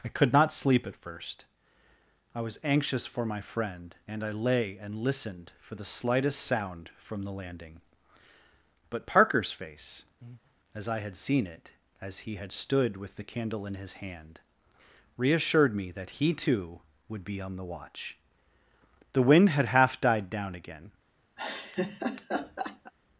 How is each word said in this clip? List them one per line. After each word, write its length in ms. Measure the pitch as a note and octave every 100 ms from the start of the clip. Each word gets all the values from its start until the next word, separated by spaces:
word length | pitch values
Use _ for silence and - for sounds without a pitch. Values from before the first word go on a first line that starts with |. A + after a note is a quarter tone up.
I 60 | -
could 240 | - C3+
not 200 | C#3 D#3
sleep 340 | - C#3 B2+ G#2+
at 80 |
first. 500 | - F2 E2+ - - - _ _ _ _ _ _ _ _
I 80 | A#2
was 180 | A2+ -
anxious 420 | D3+ C#3+ C#3 B2+
for 200 | - -
my 160 | A2+ G#2
friend, 540 | - - G#2+ F2 F2 - -
and 160 | G#2+
I 80 | G#2+
lay 460 | G#2+ A#2+ B2+ G#2 G2+
and 220 | G#2 G#2+
listened 480 | B2 C3+ G#2+ F2+ F2 _
for 160 | -
the 100 | G2+
slightest 560 | G#2 - A#2+ B2+ C#3 C#3
sound 480 | - A#2 G2 E2+ E2 -
from 260 | - G#2
the 80 | G2
landing. 500 | G2 F#2 E2+ E2 E2 _ _ _ _ - _ _ _ _ _ _
But 160 | A#2
Parker's 460 | - F#3 G#3+ A#2+ -
face, 540 | - E2 D2+ - - - _ A#2+ A#2+ _ _ _ -
as 120 | G#2
I 120 | A2+
had 160 | G#2 F#2
seen 320 | - C#3 F#2
it 240 | D#2+ - _ _ _
as 180 | G2 F#2+
he 160 | - G2+
had 160 | G2+
stood 460 | - - C#3 B2 F#2+
with 180 | G2 -
the 80 |
candle 420 | G2+ A#2+ A2+ G#2+ G2+
in 100 | G2
his 180 | F#2+
hand, 480 | - F#2+ E2+ D#2+ D#2+ _ _ _ _ - - _ -
reassured 580 | B2+ D#3+ - D#3+ C#3
me 180 | G2+ F#2
that 180 | F#2 F#2
he 240 | - D#3
too 460 | D#3 - A2+ E2+ F2 _ _ _
would 160 | G#2+
be 160 | F#2 G2
on 160 | F#2+ F#2
the 80 |
watch. 540 | F2+ E2 D2+ - - - _ _ _ _ _ _ _ _ _
The 80 | C3+
wind 280 | B2 D#3 G3
had 160 | D3 A#2
half 340 | B2+ C3 -
died 280 | B2+ A2 F#2+
down 260 | G#2 G2+ F2+
again. 380 | E2+ D#2 E2+ _ _ _ _ - - - - - - - B3 - - - - - - - - _ _